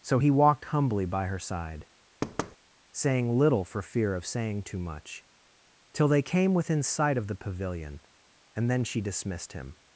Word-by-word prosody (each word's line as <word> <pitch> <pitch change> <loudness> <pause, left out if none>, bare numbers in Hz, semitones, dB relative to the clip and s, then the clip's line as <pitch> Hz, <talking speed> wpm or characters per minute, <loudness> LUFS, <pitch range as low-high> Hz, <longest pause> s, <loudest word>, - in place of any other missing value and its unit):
So 130 - +2
he 145 +3 +5
walked 145 -1 +6
humbly 130 - +1
by 95 +1 -2
her 95 0 -5
side, 85 -4 -7 1.1
saying 125 -3 +1
little 135 -9 +5
for 105 +3 -7
fear 105 -1 -1
of 90 - -7
saying 110 -4 -3
too 95 - -8
much, 80 -4 -10 0.7
till 150 - +4
they 145 -1 +4
came 185 +5 +3
within 160 -3 +1
sight 145 0 +2
of 105 -4 -3
the 105 - -5
Pavilion 90 -7 -8 0.6
and 115 +3 0
then 125 0 +2
she 115 - -3
dismissed 100 -4 -5
him. 65 +1 -12
110 Hz, 170 wpm, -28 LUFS, 95-140 Hz, 1.1 s, walked